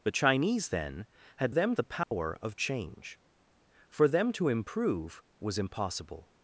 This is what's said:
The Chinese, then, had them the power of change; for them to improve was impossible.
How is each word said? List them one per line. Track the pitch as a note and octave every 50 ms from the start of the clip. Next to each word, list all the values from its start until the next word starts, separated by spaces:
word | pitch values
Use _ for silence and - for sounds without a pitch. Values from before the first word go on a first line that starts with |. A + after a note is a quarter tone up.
| _
The | A2
Chinese, | - - D3+ C3+ C3+ C3 D3 G3+ B3 A#3 -
then, | - - E2+ D2+ C#2+ C2+ D#2+ G#2+ _ _ - - - -
had | - C3 A#2+
them | G#2+ D#3+ F#3 A#3 B3
the | - A#2+
power | _ - - E3+ _ A#2 F2 D#2+ D#2+ E2+ -
of | - A2 G#2+
change; | - - - C3+ B2 F2+ D2+ - - - - - _ _ _ _ _ _ _ _ _ _ _ _ - - _
for | - - D3+
them | C#3+ D3 E3+ G#3+ B3 G#3+
to | - F3+ D3
improve | A#2+ A2+ G#2+ - - G#3+ A#3+ G3+ A2 E2+ D#2+ E2+ - - _ _ _ _
was | - G#2+ F#2+ G#2
impossible. | G2 F#2+ - - G2+ F2+ - - E2+ D2+ D2 D2+ - _ _ _